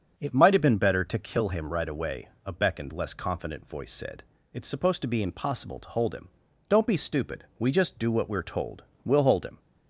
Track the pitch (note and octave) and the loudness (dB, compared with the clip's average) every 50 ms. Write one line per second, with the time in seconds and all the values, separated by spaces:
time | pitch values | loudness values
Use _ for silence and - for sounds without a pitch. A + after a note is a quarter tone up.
0 | _ _ _ _ D#3 A2 B2 C3 D#3+ F#3+ F#3+ F3+ C#3+ C#3+ A2+ G2 G#2 G2 F#2 F#2 | _ _ _ _ -8 -2 6 6 6 8 6 6 4 4 4 4 4 4 4 2
1 | F2+ - - G#2+ - - - A#2 A2+ F#2+ F2+ E2 D#2 D2 D#2+ E2+ E2 D#2+ D2+ D2+ | 0 0 -2 -4 -4 -2 -2 -2 0 0 -2 -4 -4 -4 -4 -2 -2 -4 -4 -4
2 | D#2+ D#2 C2+ A#1+ - - _ _ _ G2 F2 - G#2+ F#2+ D#2+ - D2 C2+ D#2+ E2+ | -4 -4 -6 -8 -10 -16 _ _ _ -12 -4 0 0 0 0 -2 -10 -8 -6 -6
3 | E2 D2+ - - - F#2+ F2+ - - D#2 D#2 C2+ - _ D#2+ C#2+ C2 - - - | -4 -4 -6 -6 -4 -4 -4 -4 -4 -8 -8 -8 -10 _ -10 -10 -8 -8 -8 -8
4 | - - - - - _ _ _ _ _ - A#2+ - - - C3+ - F#3 F3+ - | -8 -10 -12 -14 -20 _ _ _ _ _ -12 -6 -4 -4 -4 0 0 0 0 0
5 | - B2 A#2+ A2+ G2+ F2+ - - - C#3+ C3 - - G2 C2+ A#1+ - - - A#2 | -2 -2 0 0 0 -2 -4 -4 -4 -4 -4 -4 -6 -6 -10 -12 -12 -4 -2 0
6 | A#2 A2 B1 - - - _ _ _ _ _ _ _ _ G3+ G#3+ A3 - G#3 - | 0 0 -2 -6 -14 -18 _ _ _ _ _ _ _ _ 2 4 4 4 0 0
7 | - - - C#3+ - - C#2 - - _ _ _ A2 B2+ C#3 F#3 F#3 - _ - | 0 0 0 -2 -2 -2 -6 -12 -12 _ _ _ 0 2 4 2 0 0 _ -2
8 | A2+ A#2 A2+ A2+ G2 - G#2 F#2+ E2+ - - G2 C#2 A1+ - F2+ - _ _ _ | 0 0 2 0 0 0 -2 -4 -4 -2 -4 -4 -4 -4 -8 -14 -20 _ _ _
9 | _ - C3 D3 C3+ C3+ G#2+ F2+ - - - _ _ _ _ _ _ | _ 2 2 4 6 4 4 4 0 -8 -14 _ _ _ _ _ _